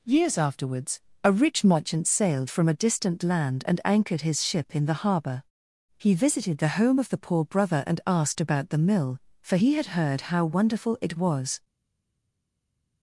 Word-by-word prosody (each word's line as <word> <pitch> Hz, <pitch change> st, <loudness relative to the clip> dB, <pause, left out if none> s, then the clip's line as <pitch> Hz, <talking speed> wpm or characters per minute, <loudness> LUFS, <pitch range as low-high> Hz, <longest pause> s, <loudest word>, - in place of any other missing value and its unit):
Years 295 Hz, +3 st, +3 dB
afterwards, 135 Hz, -4 st, -3 dB, 0.2 s
a 200 Hz, -, +6 dB
rich 280 Hz, +6 st, +2 dB
merchant 165 Hz, -3 st, +3 dB
sailed 145 Hz, -, +2 dB
from 170 Hz, +3 st, +1 dB
a 165 Hz, -, +3 dB
distant 190 Hz, -1 st, -1 dB
land 150 Hz, -8 st, -1 dB
and 175 Hz, -, +1 dB
anchored 200 Hz, -5 st, +2 dB
his 155 Hz, -2 st, 0 dB
ship 165 Hz, -8 st, -2 dB
in 145 Hz, -1 st, 0 dB
the 160 Hz, +5 st, -3 dB
harbor. 145 Hz, -10 st, -1 dB, 0.5 s
He 205 Hz, -3 st, +2 dB
visited 235 Hz, -, 0 dB
the 155 Hz, 0 st, 0 dB
home 240 Hz, +7 st, +4 dB
of 265 Hz, -4 st, -1 dB
the 185 Hz, -, -4 dB
Poor 165 Hz, -3 st, -1 dB
Brother 180 Hz, -4 st, 0 dB
and 170 Hz, 0 st, -2 dB
asked 170 Hz, -3 st, +1 dB
about 150 Hz, -4 st, -1 dB
the 155 Hz, -, -1 dB
Mill, 155 Hz, -8 st, +1 dB, 0.2 s
for 190 Hz, -, 0 dB
he 235 Hz, +10 st, +4 dB
had 300 Hz, -, -3 dB
heard 140 Hz, -1 st, -2 dB
how 175 Hz, -1 st, +2 dB
wonderful 220 Hz, +6 st, 0 dB
it 170 Hz, -, -5 dB
was. 145 Hz, -8 st, -1 dB
175 Hz, 175 wpm, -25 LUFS, 150-205 Hz, 0.5 s, a